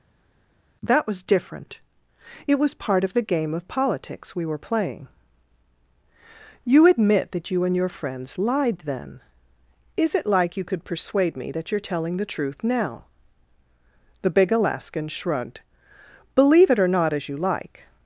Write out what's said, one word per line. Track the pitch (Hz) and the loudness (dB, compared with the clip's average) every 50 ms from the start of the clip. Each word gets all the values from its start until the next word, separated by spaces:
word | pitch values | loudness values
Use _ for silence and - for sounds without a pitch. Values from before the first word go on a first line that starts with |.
| _ _ _ _ _ _ _ _ _ _ _ _ _ _ _ _ | _ _ _ _ _ _ _ _ _ _ _ _ _ _ _ _
"That | - - 240 302 294 | -2 0 0 0 0
was | - 202 185 - | -2 -8 -8 0
different. | - 202 175 - - 160 151 - _ - - _ _ _ _ _ _ _ _ - - - - - | 2 0 0 0 -4 -16 -16 -14 _ -20 -20 _ _ _ _ _ _ _ _ -20 -20 -20 -12 -2
It | - 285 | -2 0
was | 254 294 277 - | 2 2 -2 -2
part | _ - - 196 185 | _ -2 0 0 0
of | 190 190 | 0 0
the | - 240 214 | -2 -4 -2
game | - 180 160 160 156 | 0 -2 -2 -2 -2
of | 156 170 180 | -4 -6 -8
politics | - - 262 269 262 170 - - - 147 - - - - | -6 -4 -2 -2 -2 -2 -4 -6 -12 -14 -14 -14 -10 -8
we | 180 165 | -6 -6
were | 160 156 147 | -4 -6 -8
playing." | - - 226 220 196 143 110 - 127 - _ _ _ _ _ _ _ _ _ _ _ _ _ _ _ _ _ _ _ _ _ _ _ - - - - - - _ | -6 -4 -2 -2 -2 -4 -6 -10 -16 -20 _ _ _ _ _ _ _ _ _ _ _ _ _ _ _ _ _ _ _ _ _ _ _ -20 -20 -20 -20 -20 -20 _
"You | _ 240 254 302 320 | _ 4 6 8 8
admit | 359 359 - 214 202 214 180 - - | 8 6 6 4 4 4 2 0 -2
that | - 175 - - | -6 -8 -4 -2
you | 180 180 180 | -2 0 0
and | 180 180 | 2 2
your | 180 180 180 | 0 0 -2
friends | - - - 135 131 127 131 - - - | -4 -6 -6 -6 -6 -6 -10 -10 -6 -4
lied | 196 233 254 285 285 247 196 - | -2 0 0 0 0 0 -2 -2
then. | - 147 135 127 143 139 - 127 _ _ _ _ _ _ _ _ _ _ _ _ _ _ _ | -6 -6 -6 -6 -8 -12 -16 -18 _ _ _ _ _ _ _ _ _ _ _ _ _ _ _
Is | - 320 311 - | -2 0 0 0
it | 359 - | -2 0
like | 208 202 185 175 175 - | 2 2 2 2 0 -2
you | 202 | -8
could | 180 - 196 165 - | -4 -4 -6 -6 -6
persuade | - 175 - - - - 202 185 170 - | -8 -8 -8 -8 -4 0 0 0 0 -2
me | 135 127 135 | -6 -10 -6
that | 135 160 160 - | -6 -8 -6 -4
you're | 214 208 | -6 -6
telling | 202 - 185 165 160 165 175 | -4 -4 -4 -4 -4 -4 -4
the | 180 208 202 | -4 -6 -6
truth | - - 147 135 143 - - | -4 -4 -4 -4 -4 -4 -4
now?" | 226 254 247 208 135 117 - - _ _ _ _ _ _ _ _ _ _ _ _ _ _ _ _ _ _ _ _ _ _ _ | -2 -2 -2 -2 -4 -6 -12 -18 _ _ _ _ _ _ _ _ _ _ _ _ _ _ _ _ _ _ _ _ _ _ _
The | - 185 | -4 0
big | 160 196 190 185 | 4 4 4 4
Alaskan | 220 233 208 147 127 127 - - - 156 156 | 2 0 0 0 -2 -4 -10 -10 -8 -8 -8
shrugged. | 151 - - - 180 156 127 - 120 _ - _ _ _ _ _ _ - - - - - - _ _ _ | -8 -10 -6 -4 -4 -4 -4 -6 -8 _ -20 _ _ _ _ _ _ -20 -20 -20 -20 -20 -20 _ _ _
"Believe | 269 277 277 302 339 381 - | 4 4 6 8 6 6 6
it | 254 208 | 6 2
or | 185 | 4
not | 180 185 180 165 156 | 2 2 2 0 0
as | 151 147 - | -2 -4 -6
you | - 139 | -6 -6
like. | 143 175 190 160 - - - _ - - _ _ _ _ | -4 -2 -2 -2 -4 -6 -14 _ -20 -20 _ _ _ _